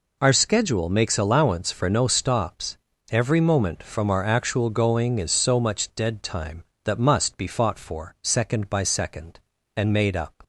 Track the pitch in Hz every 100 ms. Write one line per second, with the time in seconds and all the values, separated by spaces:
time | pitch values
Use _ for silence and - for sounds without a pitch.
0 | _ _ 139 127 - 214 220 104 85 101
1 | 113 - 101 131 147 87 - - 90 107
2 | 123 - - 120 85 _ - - _ _
3 | - 110 123 165 165 156 95 - - -
4 | 104 95 98 117 - 127 117 110 117 117
5 | 120 120 101 - - 123 117 101 - -
6 | 113 107 - 92 80 82 - _ - 110
7 | 123 117 - - 92 - 110 - - 80
8 | 78 _ - 127 110 113 101 101 95 -
9 | 87 - 82 - _ _ _ - 104 104
10 | 101 90 78 _